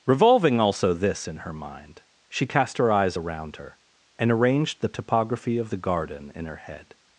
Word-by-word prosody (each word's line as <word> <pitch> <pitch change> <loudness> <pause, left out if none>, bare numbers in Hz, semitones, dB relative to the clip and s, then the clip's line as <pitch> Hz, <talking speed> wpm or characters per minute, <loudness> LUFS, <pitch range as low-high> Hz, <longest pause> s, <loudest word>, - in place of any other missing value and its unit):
Revolving 155 - +5
also 100 -4 +2
this 95 +2 -3
in 80 -3 -10
her 85 +1 -12
mind, 75 -2 -16 0.3
she - - -3
cast - - -1
her 115 - +3
eyes 100 -3 +1
around 80 -2 -9
her, - - -18 0.4
and 115 +1 +2
arranged 125 +6 +1
the - - -3
topography 115 0 -2
of 115 -2 -4
the 100 - -6
garden 80 -6 -5
in 80 -1 -10
her 75 -2 -12
head. - - -17
100 Hz, 185 wpm, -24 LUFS, 80-120 Hz, 0.4 s, Revolving